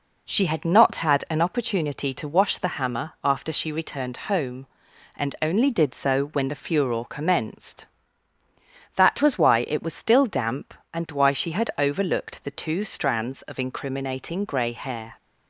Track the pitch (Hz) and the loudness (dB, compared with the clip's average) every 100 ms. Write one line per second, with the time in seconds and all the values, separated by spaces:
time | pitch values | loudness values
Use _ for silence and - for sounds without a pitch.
0 | _ _ - - 180 160 165 196 226 - | _ _ -4 0 0 0 4 6 4 4
1 | 165 143 - 156 170 - - 190 151 143 | 2 2 2 0 0 0 -2 -2 0 -2
2 | 139 131 147 160 208 - 180 - 127 120 | -4 -4 0 2 2 0 -4 -2 -2 -2
3 | 156 _ 143 139 - - 160 151 156 139 | -6 _ 0 0 -2 -4 -2 -4 -6 -6
4 | 127 123 - 196 127 123 139 _ _ - | -6 -6 -2 0 0 -6 -14 _ _ -20
5 | - - 143 - 156 190 269 214 143 - | -20 -4 -4 -2 0 2 2 4 2 2
6 | 139 135 147 147 135 143 - 160 131 117 | 0 2 0 0 -2 -4 -2 0 2 -2
7 | 120 - 160 170 110 - - - - _ | -4 -4 0 0 -2 -8 -10 -10 -14 _
8 | _ _ _ _ _ _ _ - - - | _ _ _ _ _ _ _ -20 -8 4
9 | 185 - 294 - 143 117 - 151 165 - | 4 6 2 6 4 4 2 -4 -2 -4
10 | - 247 254 135 113 131 - - _ 165 | 4 4 4 0 -2 -4 -8 -20 _ -8
11 | 170 143 139 139 165 160 233 - 143 147 | -6 2 4 4 -2 -2 -2 0 -2 0
12 | 190 120 - - - - - 170 208 - | 0 -2 -4 -10 -8 -6 -4 -2 -2 -2
13 | 147 117 117 135 - 135 131 - 139 135 | 0 0 -2 -6 -10 -6 -6 -4 -6 -4
14 | 135 131 - 175 202 135 120 117 135 117 | -4 -6 -4 -4 -2 0 -2 -4 -6 -6
15 | 113 - _ _ | -10 -16 _ _